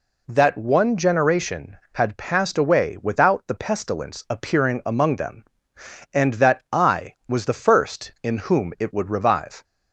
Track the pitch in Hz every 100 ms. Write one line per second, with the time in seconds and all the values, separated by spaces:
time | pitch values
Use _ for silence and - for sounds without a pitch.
0 | _ _ - 123 143 - 113 147 233 220
1 | 180 170 151 175 - 85 92 - _ -
2 | 117 - - 180 190 - 143 160 82 76
3 | 104 107 170 196 - 117 - 214 - 85
4 | 71 - - 113 - 156 131 123 - 113
5 | 156 135 - - _ _ _ _ - -
6 | - 143 139 110 131 - _ 156 170 90
7 | - _ - 120 110 - - 202 - -
8 | - _ 117 113 - 170 87 - 110 101
9 | 95 104 113 90 - - _ _ _